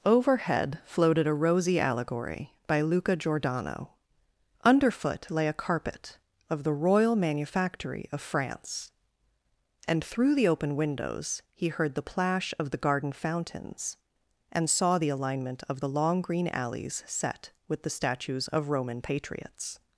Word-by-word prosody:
Overhead 235 - +4
floated 160 -2 +4
a 150 - +3
rosy 170 +3 +3
allegory 120 +1 -2
by 155 -2 +3
Luca 180 +4 +2
Giordano; 155 -6 -3 0.7
underfoot 250 -3 +4
lay 160 -2 +1
a 150 - 0
carpet 165 0 -4 0.3
of 155 -3 -3
the 155 0 +1
royal 200 +9 +5
manufactory 170 0 -1
of 145 - -5
France; 140 -4 -4 1.0
and 160 -1 +2
through 255 +5 +3
the 270 -7 +5
open 155 -3 +1
windows 145 -5 -3
he 175 - -2
heard 160 -3 -1
the 145 - -3
plash 185 +3 -1
of 155 -5 -3
the - - -5
garden 145 -1 +1
fountains 165 +4 -5 0.5
and 165 -3 +2
saw 180 -1 +5
the 160 -4 +1
alignment 135 -2 -3
of 140 -1 -4
the 140 - -2
long 160 +6 +2
green 175 0 -1
alleys 125 -5 -4
set - - -4 0.2
with - - -4
the - - -3
statues 130 +1 -2
of 155 -2 -1
Roman 125 -4 -2
patriots. 140 +3 -6
155 Hz, 140 wpm, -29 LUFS, 140-175 Hz, 1.0 s, royal